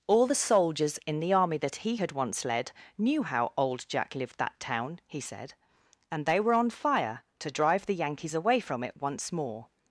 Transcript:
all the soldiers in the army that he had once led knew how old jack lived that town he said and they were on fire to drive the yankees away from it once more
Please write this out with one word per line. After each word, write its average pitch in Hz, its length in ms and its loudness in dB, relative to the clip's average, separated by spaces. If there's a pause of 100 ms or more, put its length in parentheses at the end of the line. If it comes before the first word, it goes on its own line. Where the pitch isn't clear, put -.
all 226 200 6
the 262 100 2
soldiers 160 680 2
in 151 140 -2
the 170 140 2
army 180 260 4
that 139 180 -2
he 233 200 -4
had 196 160 -2
once 131 340 -4
led 117 260 -2 (260)
knew 269 260 2
how 123 340 0
old 131 320 0
jack - 260 -4
lived 131 220 -6
that - 220 -4
town 131 480 -6
he 143 140 -8
said 110 340 -12 (560)
and 151 140 -4
they 160 140 4
were 220 140 2
on 233 160 4
fire 180 540 -2 (160)
to 151 120 -8
drive 156 340 2
the 202 100 -2
yankees 151 400 -4
away 214 240 2
from 127 240 -4
it - 180 -10
once 143 320 -6
more 123 340 -6 (240)